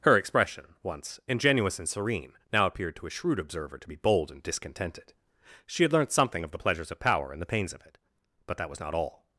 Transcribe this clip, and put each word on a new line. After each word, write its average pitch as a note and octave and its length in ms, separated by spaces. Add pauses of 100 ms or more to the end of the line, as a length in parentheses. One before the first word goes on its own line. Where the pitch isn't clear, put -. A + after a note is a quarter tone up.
Her B2+ 140
expression, - 640
once - 460
"ingenuous B2 500
and E2+ 100
serene," G2+ 460 (180)
now G#2+ 140
appeared F2+ 300
to - 100
a D#2+ 60
shrewd E3 260
observer D2+ 400
to - 100
be D#2 80
"bold F2 360
and C#2 100
discontented." - 720 (540)
She - 160
had D3+ 100
learnt D#3 180
something A2+ 320
of D#2+ 80
the - 60
pleasures E2 340
of - 100
power D2+ 320
and D2+ 100
the E2+ 40
pains G2+ 280
of - 80
it; - 160 (480)
but - 100
that E2+ 140
was C#2+ 100
not D2+ 140
all. E2 320 (140)